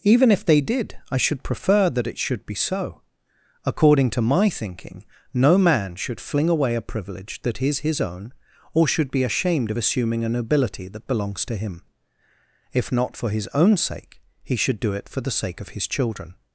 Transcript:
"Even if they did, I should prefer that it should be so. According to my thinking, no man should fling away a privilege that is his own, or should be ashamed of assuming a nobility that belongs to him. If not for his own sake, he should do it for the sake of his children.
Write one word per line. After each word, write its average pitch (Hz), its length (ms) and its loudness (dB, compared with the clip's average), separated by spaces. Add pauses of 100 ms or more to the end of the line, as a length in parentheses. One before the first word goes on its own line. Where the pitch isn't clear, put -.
"Even 233 280 6
if - 120 2
they 151 180 6
did, 220 360 -4 (140)
I 127 60 0
should - 260 -2
prefer 190 460 2
that 120 180 -2
it - 100 -8
should - 280 -4
be 107 100 -8
so. - 460 -2 (640)
According 139 460 4
to 123 100 -2
my 147 280 2
thinking, - 560 -8 (280)
no 139 240 4
man 120 380 2
should - 240 -8
fling 147 300 0
away 147 260 0
a 113 60 -2
privilege 95 640 -8
that 120 180 -2
is 139 180 2
his 156 220 -2
own, 95 320 -6 (400)
or 165 140 4
should 147 240 -2
be 131 120 0
ashamed 131 460 -2
of 107 80 -2
assuming 117 480 0
a 113 60 -2
nobility 117 580 -2
that 104 200 -14
belongs 101 380 -2
to 110 120 -6
him. 95 260 -6 (880)
If - 200 -2
not 123 260 0
for 113 140 -4
his 107 240 -2
own 180 240 6
sake, - 440 -4 (220)
he 131 120 0
should 113 240 -2
do 104 140 0
it 101 160 -8
for 127 120 -6
the 131 100 -4
sake 95 300 -2
of 98 100 -10
his - 180 -6
children. 104 480 -4 (200)